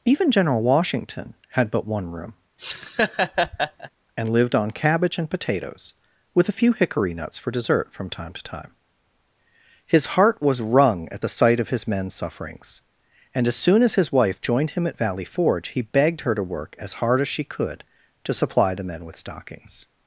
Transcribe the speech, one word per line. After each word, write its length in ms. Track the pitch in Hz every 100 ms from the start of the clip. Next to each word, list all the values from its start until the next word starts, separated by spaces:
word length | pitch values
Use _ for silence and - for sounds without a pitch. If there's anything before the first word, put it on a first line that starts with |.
Even 280 | - 285 359
General 320 | 214 170 117
Washington 720 | 120 139 175 131 - - - - _
had 200 | - 113
but 160 | 110
one 240 | 101 107 87
room, 220 | 85 95 - _ _ - - - - 214 - 180 - 170 - - _ - _ _
and 140 | - 113
lived 260 | 117 123
on 160 | 127 107
cabbage 460 | - 151 165 170 -
and 140 | 156
potatoes, 640 | 180 - 98 - - - _ _ _ _
with 160 | 180 175
a 80 | -
few 140 | 240
hickory 420 | 226 175 - 95
nuts 240 | 82 80 -
for 120 | -
dessert 400 | 120 117 131 -
from 160 | - 95
time 240 | - 82
to 80 | -
time. 320 | - 78 - _ _ _ _ _ _ _ _ _ _ _ _
His 200 | 160 -
heart 360 | - 214 214
was 180 | 147 123
wrung 480 | 110 127 135 92 82
at 120 | -
the 80 | -
sight 320 | - 120 120
of 80 | 113
his 180 | 123 -
men's 300 | 98 95 -
sufferings, 680 | 85 - 82 - - - _ _ _ _ _ 127
and 100 | 120
as 80 |
soon 300 | - - 208
as 100 | 240
his 160 | - 160
wife 300 | 135 104 90
joined 320 | - 120 156
him 160 | - 170
at 100 | -
Valley 260 | 110 92
Forge, 460 | 90 - 165 90 -
he 120 | 135
begged 400 | 113 135 156 165
her 120 | 131
to 80 | 107
work 320 | 90 85 76 -
as 140 | 101
hard 260 | - 117 127
as 80 | 139
she 160 | -
could 400 | 147 - 98 73 - _ _ _
to 100 | -
supply 400 | 131 143 - 95
the 100 | 92
men 200 | 92 82
with 120 | 82 80
stockings. 720 | - 82 - - - - - _